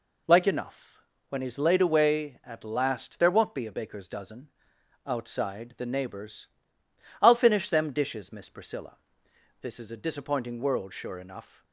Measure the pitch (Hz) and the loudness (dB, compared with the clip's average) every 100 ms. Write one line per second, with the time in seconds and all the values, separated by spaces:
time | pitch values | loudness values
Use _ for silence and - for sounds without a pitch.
0 | _ _ - 175 185 151 - - - - | _ _ 6 6 6 -2 -6 -16 -20 -20
1 | _ _ _ 135 131 139 151 185 180 156 | _ _ _ -6 -6 0 2 4 4 4
2 | 151 156 147 123 - 117 110 113 135 127 | 4 2 -4 -12 -16 -14 -6 -2 0 -2
3 | - - 170 190 214 - 113 107 110 104 | -6 2 4 4 0 -2 -6 -6 -8 -10
4 | 92 107 95 113 151 _ _ _ _ _ | -10 -10 -10 -14 -18 _ _ _ _ _
5 | - 120 - - 101 101 120 - 120 135 | -6 -4 -4 -4 -4 -6 -14 -8 -4 -4
6 | 131 98 107 - - _ _ _ _ _ | -4 -8 -10 -10 -12 _ _ _ _ _
7 | - - 220 240 240 208 - 156 156 131 | -20 6 6 8 6 4 2 0 0 -2
8 | 135 110 92 107 - - - 117 82 _ | -2 -4 -10 -12 -12 -12 -8 -8 -10 _
9 | _ _ _ _ _ _ 127 - 107 113 | _ _ _ _ _ _ -6 -6 -8 -6
10 | 156 147 139 143 120 120 135 123 95 - | -4 -4 -2 -4 -2 -4 -2 -2 -4 -10
11 | 110 92 92 95 - - _ | -8 -10 -10 -14 -16 -20 _